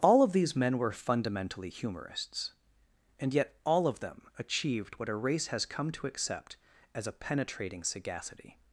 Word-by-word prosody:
All 245 +6 +11
of 225 - +5
these 175 -4 +4
men 125 -1 +3
were 115 -2 +2
fundamentally 100 -7 -1
humorists, 85 - -5 0.7
and 135 -1 0
yet 145 -1 +3
all 165 +2 +6
of 140 - -1
them - - -10
achieved 110 - -1
what 115 -1 -5
a 105 - 0
race 140 +9 +1
has - - 0
come 145 +3 -3
to 145 -3 -5
accept 135 - -3 0.4
as - - -4
a - - -3
penetrating 105 - -3
sagacity. 80 - -5
130 Hz, 165 wpm, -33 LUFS, 105-155 Hz, 0.7 s, All